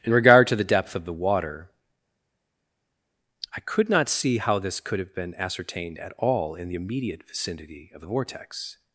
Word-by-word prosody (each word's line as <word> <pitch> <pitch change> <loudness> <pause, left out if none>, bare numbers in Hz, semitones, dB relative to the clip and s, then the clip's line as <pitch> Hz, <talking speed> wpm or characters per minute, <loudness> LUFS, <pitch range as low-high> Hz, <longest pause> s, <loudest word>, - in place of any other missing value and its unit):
In 115 - 0
regard 120 +1 +10
to 120 - +1
the 105 - 0
depth 95 - 0
of 85 - -6
the 85 - -8
water, 85 -2 -3 1.9
I - - -8
could 215 +1 -1
not 180 -8 +4
see 130 -4 +1
how 105 -3 0
this 95 -1 -5
could 105 - -5
have 95 0 -9
been 90 -1 -7
ascertained 85 -1 -7
at - - -12
all 80 0 -1
in 90 0 -11
the 90 - -7
immediate 110 +8 -6
vicinity 80 -3 -9
of 75 - -20
the 80 - -19
vortex. 130 +5 -7
95 Hz, 180 wpm, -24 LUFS, 85-120 Hz, 1.9 s, regard